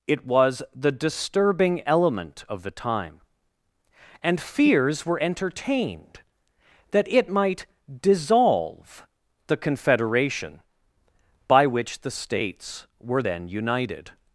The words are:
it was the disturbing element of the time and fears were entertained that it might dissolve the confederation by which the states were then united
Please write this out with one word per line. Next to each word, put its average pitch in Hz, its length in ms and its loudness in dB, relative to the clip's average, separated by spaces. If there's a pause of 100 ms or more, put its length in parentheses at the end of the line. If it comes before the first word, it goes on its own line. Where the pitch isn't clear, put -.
it 151 180 0
was 131 380 2 (120)
the 139 160 2
disturbing 175 960 0
element 139 600 0
of 98 140 -8
the 95 80 -8
time 92 500 -4 (1000)
and 170 180 0
fears 156 680 2
were 165 160 -2
entertained 175 1000 -6 (720)
that 202 180 2
it 226 200 2
might 196 380 -2 (340)
dissolve 180 1040 0 (400)
the 151 100 0
confederation 120 1040 -2 (840)
by 135 200 6
which 120 340 -4
the 135 100 -8
states - 760 -8 (140)
were 123 220 -2
then 87 280 -4
united 107 640 -6 (220)